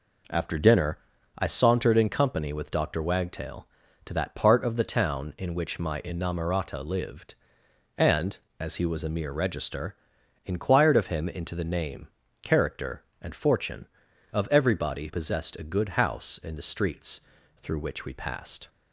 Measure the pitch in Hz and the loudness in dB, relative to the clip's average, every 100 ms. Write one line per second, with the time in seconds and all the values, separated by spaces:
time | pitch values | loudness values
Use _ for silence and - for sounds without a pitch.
0 | _ _ _ 85 - - 92 110 76 - | _ _ _ -2 -2 4 6 6 4 -4
1 | _ _ _ - 90 - 117 120 117 113 | _ _ _ -4 -2 4 4 6 4 4
2 | 110 - 139 - 73 76 76 82 76 82 | 2 2 0 0 -2 -4 -2 -2 -2 -2
3 | 80 90 87 - 67 - - _ _ _ | 0 0 -2 -6 -8 -10 -16 _ _ _
4 | - 85 - - 107 120 123 120 110 120 | -4 -2 -2 2 6 6 4 -2 -2 0
5 | 87 69 73 - 90 85 82 - 82 76 | 0 -2 -6 -6 -4 -4 -4 -4 -4 -4
6 | - 85 90 87 82 95 - 69 73 92 | -4 -2 -2 -2 0 -2 -2 -6 -4 -4
7 | 60 - - - _ _ _ _ _ - | -4 -10 -20 -20 _ _ _ _ _ 0
8 | 151 78 90 - _ _ 80 - 85 80 | 2 4 0 -6 _ _ -8 -2 0 0
9 | 80 80 73 69 92 73 - 69 82 - | -2 -4 -4 -2 -2 -2 -6 -6 -6 -8
10 | _ _ _ _ - 90 - 135 156 127 | _ _ _ _ -6 -4 4 6 6 4
11 | - 80 82 92 82 82 82 87 78 - | 2 -2 -2 -6 -6 -4 -2 -2 -2 -8
12 | 76 _ _ _ - 156 78 - 67 - | -16 _ _ _ 2 4 4 -2 -8 -8
13 | _ _ 90 - 151 123 - 58 - _ | _ _ -12 -2 2 2 -2 -10 -14 _
14 | _ _ _ 104 98 147 127 104 78 69 | _ _ _ -2 4 4 4 2 0 -4
15 | 78 87 80 80 - - 78 95 101 - | -6 -6 -2 -4 -4 -10 -2 -2 0 2
16 | 98 - - - 82 78 - - 98 71 | 0 0 -6 -6 -8 -6 -6 -2 -2 -2
17 | - - _ _ _ _ - 80 76 - | -10 -10 _ _ _ _ -4 -4 -4 -6
18 | 69 65 - 50 - - - _ _ | -12 -8 -6 -6 -8 -12 -14 _ _